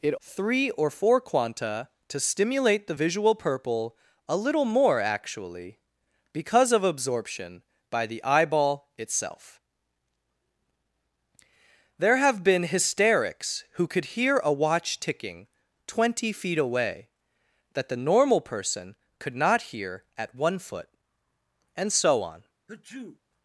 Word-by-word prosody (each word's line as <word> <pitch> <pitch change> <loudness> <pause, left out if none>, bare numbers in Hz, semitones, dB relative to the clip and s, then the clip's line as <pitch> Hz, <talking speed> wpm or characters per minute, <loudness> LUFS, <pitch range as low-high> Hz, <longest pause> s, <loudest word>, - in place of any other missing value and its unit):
It 150 0 0
three 245 +7 -1
or 150 -1 -1
four 225 - +3
quanta 115 - -4 0.2
to 140 - -6
stimulate 215 - +2
the 170 - -4
visual 180 +8 +2
purple 120 - -4 0.3
a - - 0
little 290 - +1
more 260 +2 +3
actually 90 -2 -6 0.5
because 240 +11 +3
of 220 -4 +4
absorption 125 - -4 0.3
by 115 -1 -2
the 115 0 -11
eyeball 145 -1 +2
itself. 110 -1 -5 2.4
There 210 +9 +5
have 265 -7 +3
been 185 -2 +4
hysterics 200 - +1
who 175 - 0
could 180 +4 -4
hear 265 +3 +3
a 150 - +1
watch 160 +3 0
ticking - - -8 0.4
twenty 230 -1 0
feet 180 -4 -4
away 125 -4 -2 0.7
that - - -4
the 125 - -5
normal 230 - +4
person 95 +1 -6 0.2
could 145 -4 -9
not 230 - +2
hear 95 -5 -10
at 110 +3 -8
one 165 +8 -1
foot. - - -12 0.9
And 195 +5 -3
so 185 - +4
on. - - -12
170 Hz, 120 wpm, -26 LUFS, -, 2.4 s, There